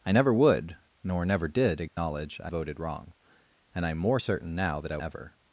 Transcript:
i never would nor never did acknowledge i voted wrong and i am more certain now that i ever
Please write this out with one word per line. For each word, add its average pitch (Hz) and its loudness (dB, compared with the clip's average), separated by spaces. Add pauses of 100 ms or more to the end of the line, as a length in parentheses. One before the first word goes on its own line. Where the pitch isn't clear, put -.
i 95 0
never 123 6
would 110 4 (260)
nor 90 0
never 92 2
did 90 2
acknowledge 78 -6
i - -8
voted 78 -4
wrong 80 -8 (640)
and 87 0
i 80 0
am 80 -4
more 117 2
certain 90 -2
now 85 0
that 78 -8
i 76 -4
ever 76 -10 (200)